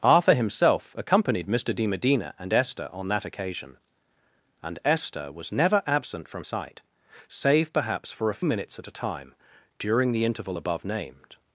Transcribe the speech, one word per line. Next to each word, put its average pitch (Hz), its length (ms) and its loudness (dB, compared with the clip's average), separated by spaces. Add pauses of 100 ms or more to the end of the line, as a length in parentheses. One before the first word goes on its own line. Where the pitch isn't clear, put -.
Arthur 156 300 8
himself 120 640 2
accompanied 101 500 2
Mister 113 260 0
de 107 120 0
Medina 104 540 0
and 92 140 -4
Esther 113 380 0
on 95 180 -8
that 101 140 0
occasion; 90 540 -8 (840)
and 82 200 -8
Esther 80 480 0
was 82 200 -10
never 185 340 2
absent 139 420 -4
from 90 180 -10
sight, 92 400 -8 (460)
save 156 440 2
perhaps 110 380 -2
for 110 180 -2
a 104 160 -4
minutes 110 340 -2
at - 80 -14
a - 80 -18
time, 73 400 -6 (420)
during 120 360 2
the 113 100 0
interval 104 340 -2
above 80 300 -4
named. 85 520 -8 (160)